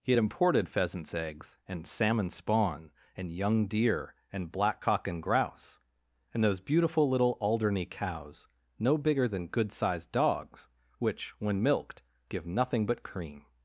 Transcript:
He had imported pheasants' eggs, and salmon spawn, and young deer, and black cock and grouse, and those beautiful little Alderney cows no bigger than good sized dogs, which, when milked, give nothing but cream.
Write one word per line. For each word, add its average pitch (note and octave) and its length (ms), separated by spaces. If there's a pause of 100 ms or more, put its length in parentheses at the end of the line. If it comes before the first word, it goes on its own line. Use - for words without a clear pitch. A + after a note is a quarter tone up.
He - 100
had A#2+ 80
imported A2+ 500
pheasants' F2+ 460
eggs, D#2+ 420 (100)
and F2 200
salmon G#2+ 420
spawn, F2 640 (260)
and F2 160
young G#2 340
deer, G#2 480 (160)
and F2+ 200
black G2+ 300
cock - 280
and E2+ 160
grouse, - 580 (540)
and A2+ 100
those G2 160
beautiful D#3+ 480
little B2 320
Alderney G#2 460
cows D#2 640 (300)
no C3 200
bigger C#3 280
than F#2 220
good G#2+ 240
sized F2+ 400
dogs, A#2+ 560 (300)
which, - 420
when G#2 220
milked, - 400 (260)
give E2+ 180
nothing G#2+ 400
but - 180
cream. D2+ 420 (200)